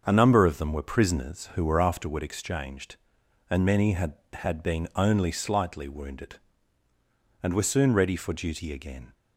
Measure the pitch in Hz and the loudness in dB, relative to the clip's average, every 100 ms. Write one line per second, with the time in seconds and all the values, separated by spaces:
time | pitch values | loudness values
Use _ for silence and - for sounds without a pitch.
0 | - 104 123 120 90 - 76 76 - - | 4 6 8 8 6 2 -4 -4 -2 2
1 | 98 82 65 - - - 80 80 92 - | 2 2 -4 -12 -10 -4 0 2 2 0
2 | 80 73 73 - - 85 67 67 - - | -6 -6 -8 -10 -8 -8 -8 -14 -16 -20
3 | _ _ _ _ _ 90 92 101 104 90 | _ _ _ _ _ 0 2 4 2 0
4 | 85 - _ - 95 80 87 82 82 - | -4 -8 _ -8 -6 -4 -4 -4 -4 0
5 | 101 104 90 - - 104 87 - 69 71 | 2 2 0 -4 -2 -2 -2 -8 -12 -12
6 | 69 67 - - _ _ _ _ _ _ | -12 -12 -16 -18 _ _ _ _ _ _
7 | _ _ _ _ 90 92 101 135 139 104 | _ _ _ _ -2 0 0 2 4 4
8 | 92 90 - 80 87 78 80 71 71 65 | 2 0 -4 -6 -6 -6 -10 -10 -12 -14
9 | 58 _ _ | -16 _ _